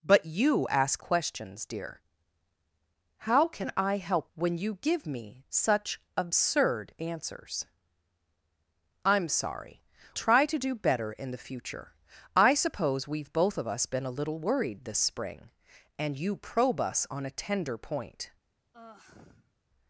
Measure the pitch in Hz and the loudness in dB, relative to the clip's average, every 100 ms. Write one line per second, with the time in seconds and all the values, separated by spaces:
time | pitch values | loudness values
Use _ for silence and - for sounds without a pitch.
0 | 156 202 160 160 285 233 131 139 139 - | 8 6 6 2 4 4 2 2 2 -2
1 | - 175 - - 101 95 - 107 92 - | 0 0 0 -8 -10 -10 -8 -6 -6 -12
2 | _ _ _ _ _ _ _ _ _ _ | _ _ _ _ _ _ _ _ _ _
3 | _ _ - 247 339 - 262 - 196 202 | _ _ 2 4 4 -2 -4 -2 0 -2
4 | 175 175 - - 175 170 208 190 294 339 | 0 -2 -2 -2 -2 0 -4 -2 -2 -2
5 | 160 127 107 123 _ - - 208 - - | -2 -6 -8 -18 _ -2 2 2 0 -10
6 | _ - 175 - - 294 208 117 101 - | _ -6 -2 0 2 4 2 2 -6 -8
7 | 165 165 - - - - - _ _ _ | -6 -6 -8 -12 -10 -10 -10 _ _ _
8 | _ _ _ _ _ _ _ _ _ _ | _ _ _ _ _ _ _ _ _ _
9 | 196 202 170 - 85 62 53 - _ _ | 2 4 2 -2 -2 -6 -10 -18 _ _
10 | - - - 240 285 302 262 240 160 123 | -12 -4 4 4 4 0 -2 0 0 2
11 | 110 - 131 123 - 127 - - - _ | -2 -6 -8 -8 -8 -10 -8 -12 -12 _
12 | _ - - - 220 285 - - 156 135 | _ -20 -2 6 6 6 0 0 0 0
13 | 143 151 143 160 190 190 113 113 - 131 | -2 -6 -2 2 2 2 -4 -4 -2 -2
14 | 131 123 147 160 160 277 151 101 113 107 | -4 -4 -4 -4 0 0 -2 -6 -6 -2
15 | - - 98 80 76 _ _ - _ - | -2 -2 -8 -8 -18 _ _ -20 _ -6
16 | 151 135 180 185 - - 254 156 104 - | -4 -2 -4 -4 -2 2 2 2 -2 -2
17 | - 135 135 - - 202 139 117 - 143 | -6 -6 -6 -8 -4 -4 -2 -6 -6 -6
18 | 107 - - _ _ _ _ 233 226 214 | -6 -12 -16 _ _ _ _ -20 -20 -20
19 | - - - - _ _ _ _ | -20 -20 -20 -20 _ _ _ _